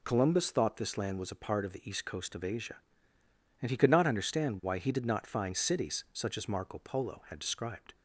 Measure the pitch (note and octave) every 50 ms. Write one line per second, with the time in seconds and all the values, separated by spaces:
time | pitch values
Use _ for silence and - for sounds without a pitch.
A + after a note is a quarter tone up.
0 | _ - B2 A#2 C3 D#3 E3+ F3+ E3+ - - C3+ A2+ G#2+ - - A2 - - A2
1 | G2+ G2 F#2+ F#2+ F#2 - G2+ - - - G#2+ G#2 G2+ F#2+ F#2 - - G#2 G2 -
2 | - - - F#2 F2+ - - - - F#2 G#2+ A#2 - - - - _ _ _ _
3 | _ _ _ _ _ _ _ _ _ _ _ _ - A#2+ C3 - - B2+ D3 E3+
4 | F3 D#3 A#2 G2+ F#2 - - D#3 D#3 C#3 G#2+ F#2 - F#2 F#2 F#2 - C3 - C3+
5 | C3+ D3 A2 G2+ - - - A#2 G2 F#2 F#2 - - - - - - D2+ - -
6 | - _ _ - - A2+ - A2 - - G2+ F#2 F#2+ - - E2+ _ - - C3
7 | C3 G2+ - - - - - D2+ - - - - A#2 A2+ G2 - _ - - _